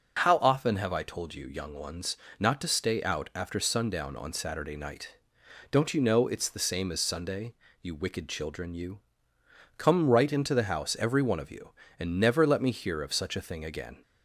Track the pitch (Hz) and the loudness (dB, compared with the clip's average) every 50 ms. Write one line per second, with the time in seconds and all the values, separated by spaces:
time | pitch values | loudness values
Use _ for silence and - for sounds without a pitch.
0 | _ _ _ - - 175 180 151 - 131 131 139 - 123 107 92 104 92 90 82 | _ _ _ 0 4 4 4 6 6 4 4 4 2 0 0 0 -2 -2 -2 -4
1 | 78 - - 90 87 78 - 73 69 65 69 78 73 73 73 71 71 73 80 87 | -4 -6 -8 -8 -8 -8 -10 -12 -12 -10 -10 -10 -10 -10 -10 -10 -10 -10 -10 -8
2 | 87 - - _ - - - _ 98 113 135 - - 165 - - - 113 113 107 | -6 -8 -8 _ -14 -20 -8 _ 2 2 2 0 -2 -2 -2 0 0 0 0 0
3 | - 92 90 76 - - _ 90 92 - - 104 - - - 117 117 113 90 82 | 0 -2 -2 -2 -4 -8 _ -8 -8 -4 -4 -2 -2 0 0 0 -2 0 -2 -4
4 | 73 69 69 55 60 76 76 - - 80 78 80 76 73 76 73 73 71 - - | -6 -6 -8 -8 -10 -8 -6 -6 -6 -6 -6 -6 -8 -8 -8 -8 -8 -10 -10 -12
5 | - - - _ _ _ _ _ _ - - - - _ - 139 156 - - 160 | -16 -18 -18 _ _ _ _ _ _ -20 -20 -20 -10 _ 2 2 2 2 0 2
6 | 127 113 110 117 123 - 98 - - - - - - - 90 90 95 92 82 - | 4 6 6 6 4 4 0 -2 -4 -6 -4 -4 -4 -2 0 -2 -2 -2 -2 -2
7 | - - 87 82 87 92 95 98 110 120 - _ _ - _ _ - 90 80 76 | -2 -2 -2 -4 -6 -6 -6 -6 -8 -10 -12 _ _ -20 _ _ -10 -10 -6 -4
8 | 92 92 - - 80 - - - 76 78 73 - 87 87 85 85 87 90 101 104 | -4 -4 -4 -6 -8 -6 -6 -6 -6 -6 -6 -8 -8 -8 -6 -8 -8 -8 -10 -12
9 | _ _ _ _ _ _ _ _ _ _ - - - _ _ - - 156 170 180 | _ _ _ _ _ _ _ _ _ _ -20 -20 -20 _ _ 2 4 4 6 6
10 | 160 139 120 117 123 - 147 143 139 - 143 123 110 95 85 76 73 - - - | 6 8 8 6 6 4 2 -2 0 2 2 0 2 0 -2 -4 -2 -4 -2 0
11 | 98 117 127 139 139 120 95 78 69 - - - - - _ - - - - _ | 0 2 2 2 2 2 0 -2 -4 -10 -12 -16 -16 -18 _ -20 -20 -20 -10 _
12 | 85 85 85 92 107 117 120 160 160 147 143 101 120 131 113 - - 95 82 76 | -4 -2 0 4 4 4 6 6 4 4 4 2 2 0 -2 -2 -4 -4 -4 -4
13 | 73 69 - - 95 - - 98 - - 87 80 78 80 76 73 60 60 65 - | -4 -2 -2 -2 -2 -2 -6 -8 -6 -8 -10 -8 -8 -8 -8 -8 -10 -10 -14 -18
14 | _ _ _ _ | _ _ _ _